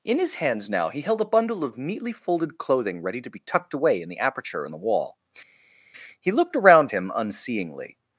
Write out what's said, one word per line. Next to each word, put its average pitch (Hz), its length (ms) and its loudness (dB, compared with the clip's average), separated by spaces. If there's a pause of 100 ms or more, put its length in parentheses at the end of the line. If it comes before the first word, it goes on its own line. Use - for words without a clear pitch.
In 233 140 0
his 359 180 -2
hands 110 340 -2
now 87 200 0
he 143 120 -8
held 214 200 -2
a 214 40 0
bundle 220 380 0
of 117 140 -6
neatly 202 340 -8
folded 165 460 -4
clothing 104 440 -2
ready 95 200 -6
to - 80 -14
be - 160 -18
tucked - 280 -2
away 135 280 0
in 82 80 -12
the 90 80 -10
aperture 107 480 -4
in 73 60 -12
the 78 60 -12
wall. 90 400 -2 (1040)
He 180 100 0
looked 320 260 0
around 170 360 8
him 95 260 -4
unseeingly. 98 800 -6 (220)